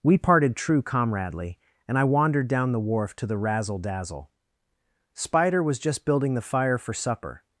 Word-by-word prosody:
We 170 +7 +7
parted 165 -9 +4
true 155 +2 +1
comradely, 95 -9 -3 0.3
and 120 - -3
I 135 +1 +4
wandered 145 0 +3
down 130 -1 0
the 120 - -1
wharf 110 -1 -2
to 120 - -6
the 110 -1 -3
Razzle 110 -1 -2
Dazzle. 95 -1 -8 0.8
Spider 180 +2 +2
was 150 -5 0
just 155 +3 -3
building 140 -2 +1
the 120 - -2
fire 130 +2 0
for - - -8
supper. - - -5
125 Hz, 175 wpm, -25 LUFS, 110-145 Hz, 0.8 s, We